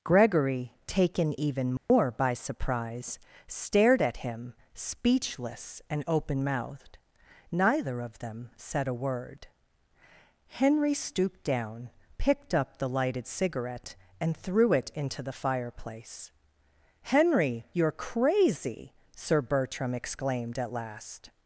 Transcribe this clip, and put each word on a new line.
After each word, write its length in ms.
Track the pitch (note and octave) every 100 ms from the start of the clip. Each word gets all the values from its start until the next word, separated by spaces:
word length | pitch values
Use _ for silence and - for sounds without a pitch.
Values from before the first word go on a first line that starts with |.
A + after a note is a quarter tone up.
Gregory, 680 | - F3+ A3 F3+ C3+ B2+ B2 _ -
taken 520 | G3 F3 - D#3 -
even 320 | D3+ C3 B2+
more 380 | B2+ - B3+ C3+
by 240 | A#2 C3
surprise, 840 | A#2+ - A#2+ - B2 A#2 A#2+ - - - -
stared 560 | - - - G#3 A3+ B3+
at 160 | C3+ -
him, 360 | B2+ A2+ B2 - _
speechless 1040 | - - - A#3+ B3+ - - A#2+ A2+ - - -
and 120 | D3 D3
open 360 | D#3+ - C3+
mouthed. 540 | C#3 C3+ A#2 C#3 - - _ _ - - _
Neither 480 | E3+ F#3+ D4+ D#3+ B2
of 200 | A#2+ -
them 300 | A#2 A2 A#2+
said 320 | - - D3+ C3+
a 60 |
word. 540 | A#2+ C3+ B2 B2+ C3+ - _ _ _ _ _ - - _ _ _
Henry 460 | - C4+ D4+ D4
stooped 500 | C#4+ - - F#3 -
down, 480 | - B2 A2 A2+ A#2+ _ _ -
picked 340 | - C#4 -
up 240 | D#3+ C3+ -
the 120 | C3
lighted 360 | C3 C3 B2
cigarette, 680 | A#2+ - F#3 C#3 A#2+ B2 - - - -
and 160 | D#3+ E3
threw 340 | - G3 A#3
it 200 | C#3+ -
into 300 | - C#3 -
the 100 | C3
fireplace. 960 | - C#3 C3 A#2+ - A#2 A2+ - - - _ _ _ _ _ _ _
"Henry, 600 | - C4+ E4+ C4+ C#3+ A#2 -
you're 180 | F3 D#3+
crazy!" 1000 | - - A#3 C4 G#4 F4 D#3+ C3+ G#2+ C3+ _ _
Sir 260 | - - D#3
Bertram 540 | A#2+ C#3 C3 - B2+
exclaimed 640 | B2 - - C3+ B2+ A#2 A#2
at 140 | A#2
last. 580 | A#2+ A2+ G#2+ - - - _